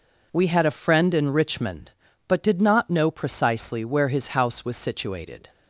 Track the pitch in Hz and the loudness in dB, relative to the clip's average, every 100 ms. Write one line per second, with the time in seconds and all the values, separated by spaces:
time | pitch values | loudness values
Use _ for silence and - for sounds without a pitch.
0 | _ _ _ 165 185 175 156 - - 156 | _ _ _ 0 2 2 2 0 2 4
1 | 180 165 143 147 151 - 117 80 - _ | 4 2 2 0 0 -2 -6 -6 -16 _
2 | _ _ _ 185 214 180 214 220 - 170 | _ _ _ 0 0 2 4 2 2 0
3 | 160 - 143 - 123 113 - 117 113 147 | 0 0 -8 0 0 0 -6 -8 -2 0
4 | 143 135 - 135 120 - 123 120 - - | 0 0 -2 0 0 -2 -8 -6 -6 -6
5 | 107 92 80 - - _ | -6 -8 -10 -16 -20 _